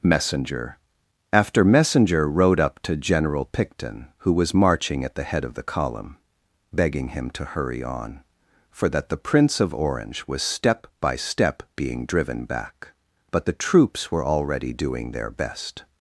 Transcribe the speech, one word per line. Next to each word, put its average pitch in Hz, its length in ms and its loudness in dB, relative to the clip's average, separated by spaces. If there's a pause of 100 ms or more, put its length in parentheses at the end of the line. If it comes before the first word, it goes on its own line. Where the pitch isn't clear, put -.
Messenger 67 760 0 (520)
after 104 320 4
messenger 98 640 4
rode 87 320 4
up 76 220 0
to 82 160 -4
General 76 480 0
Picton, 60 640 -8 (100)
who 90 160 0
was 85 200 2
marching 85 520 2
at - 80 -8
the 71 100 -8
head 69 220 -4
of 60 80 -12
the - 100 -10
column, 58 540 -6 (560)
begging 73 360 0
him 64 220 -6
to - 140 -8
hurry 62 380 -6
on, 60 380 -10 (500)
for - 180 -2
that 73 200 -2
the - 80 -2
Prince - 420 4
of 95 160 0
Orange 64 520 -4
was 69 140 -4
step - 460 -2 (120)
by 65 160 0
step - 460 -2 (140)
being 62 320 -4
driven 67 380 -2
back. - 440 -8 (400)
But - 160 -2
the - 100 -2
troops - 560 2
were 82 140 -2
already 71 500 -2
doing 60 380 -4
their 57 180 -6
best. - 540 -10 (240)